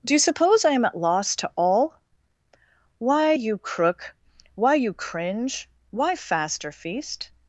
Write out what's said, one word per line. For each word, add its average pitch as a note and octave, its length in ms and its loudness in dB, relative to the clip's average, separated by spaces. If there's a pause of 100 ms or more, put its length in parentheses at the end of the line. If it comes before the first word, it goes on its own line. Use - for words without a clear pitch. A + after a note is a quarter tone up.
Do - 120 0
you D4 40 4
suppose F4 460 4
I D4+ 60 6
am B3+ 140 2
at - 120 -2
loss E3+ 400 0
to - 180 -6
all G3 380 2 (1040)
Why D4+ 360 2
you A3 260 0
crook, - 580 -2 (400)
why C4 200 2
you A#3 180 0
cringe, G3 760 -6 (220)
why D4+ 240 -2
fast - 480 -4
or D3+ 80 -8
feast? - 600 -10 (160)